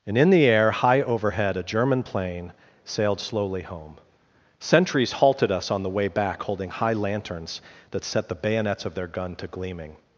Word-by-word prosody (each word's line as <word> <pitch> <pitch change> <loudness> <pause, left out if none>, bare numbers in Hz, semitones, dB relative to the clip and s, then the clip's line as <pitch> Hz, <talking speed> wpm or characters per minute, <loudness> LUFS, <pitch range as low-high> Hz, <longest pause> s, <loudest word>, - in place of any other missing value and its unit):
And 105 +3 -3
in 150 +7 +7
the 175 -6 +8
air, 110 -2 +6
high 125 +4 +4
overhead, 105 -6 -1
a 90 - -4
German 125 +7 +1
plane 90 -5 -6 0.3
sailed 105 -2 -1
slowly 100 -5 -4
home. 80 -2 -14 0.6
Sentries 155 -7 +3
halted 135 -6 +4
us 90 +2 -2
on 100 -2 -1
the 95 - -4
way 100 +1 -1
back 95 -2 -2
holding 95 -2 -5
high 115 +5 -1
lanterns 100 -5 -5 0.3
that - - -6
set - - -2
the - - -5
bayonets 105 -2 -2
of - - -7
their 90 -1 -5
gun 90 +1 -8
to - - -9
gleaming. 85 -4 -10
100 Hz, 185 wpm, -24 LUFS, 90-115 Hz, 0.6 s, the